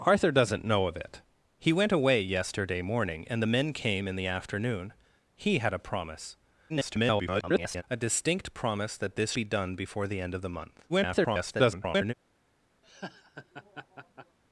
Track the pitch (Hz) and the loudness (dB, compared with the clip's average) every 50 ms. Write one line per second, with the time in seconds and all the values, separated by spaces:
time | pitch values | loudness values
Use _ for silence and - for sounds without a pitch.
0 | - 175 185 - - 170 139 135 120 98 107 - - 110 107 98 95 87 80 - | 6 4 4 6 4 4 6 4 4 4 2 -2 2 2 4 4 4 2 -2 -4
1 | - - - - _ _ _ _ _ _ _ _ - 160 160 180 202 214 208 160 | -10 -10 -14 -20 _ _ _ _ _ _ _ _ 2 2 4 4 4 4 4 4
2 | 131 135 131 113 95 95 95 92 92 - - 110 98 90 92 90 90 95 113 120 | 6 6 4 4 4 2 0 0 0 -2 -2 -4 -2 -2 -2 -2 -2 0 0 0
3 | 107 90 80 80 - - 123 113 110 110 117 127 143 156 139 - - 117 101 92 | 0 -2 -4 -8 -6 -4 0 0 2 2 2 2 0 0 -4 -2 0 0 0 0
4 | 98 95 92 95 92 92 92 92 - - - 101 110 127 117 90 90 107 - _ | -2 -2 -2 -2 -2 -2 -2 -4 -4 -4 -6 -4 -2 -2 -4 -4 -6 -10 -14 _
5 | _ _ _ _ _ _ _ _ - 208 202 143 113 110 92 90 - - - 98 | _ _ _ _ _ _ _ _ 0 0 2 2 2 0 -2 -2 -6 -4 -6 -4
6 | 85 80 78 - - - - _ _ _ _ _ _ _ 160 143 - - - 104 | -4 -6 -10 -12 -14 -16 -18 _ _ _ _ _ _ _ -4 -4 -4 -2 0 2
7 | 113 123 110 104 98 - 92 - - - 180 170 - - - 90 - _ 127 117 | 2 4 4 2 0 0 -2 -2 0 0 0 0 0 -4 -8 -8 -6 _ -4 -2
8 | 117 113 - - - 160 175 190 - - - - - 117 104 101 104 110 - - | 0 -2 -2 0 0 0 -2 -2 -4 -10 -8 -4 -2 -2 0 0 -2 -4 -4 -4
9 | 107 98 - - 110 110 - 123 113 104 113 104 95 90 92 90 95 - - 107 | -6 -4 0 -2 -2 0 0 -4 -2 -2 -2 -2 -2 -2 -4 -6 -8 -6 -4 -4
10 | 101 98 104 95 92 90 90 92 95 92 87 82 80 - _ - - _ 165 190 | -4 -2 -4 -4 -4 -6 -6 -6 -6 -6 -8 -8 -10 -12 _ -20 -8 _ 0 0
11 | 196 180 185 - 180 131 107 92 90 - - - 127 117 90 90 95 92 80 98 | 2 2 2 2 2 4 2 0 -2 -2 2 4 4 4 4 0 -4 0 0 0
12 | 98 107 120 _ _ _ _ _ _ _ _ _ _ _ _ _ _ _ - - | 0 -2 -6 _ _ _ _ _ _ _ _ _ _ _ _ _ _ _ -18 -16
13 | - - - - _ _ _ 147 - _ _ - - _ _ 151 - _ _ 143 | -16 -16 -16 -20 _ _ _ -20 -20 _ _ -20 -20 _ _ -20 -20 _ _ -20
14 | - _ _ - 123 _ _ _ _ _ | -20 _ _ -20 -20 _ _ _ _ _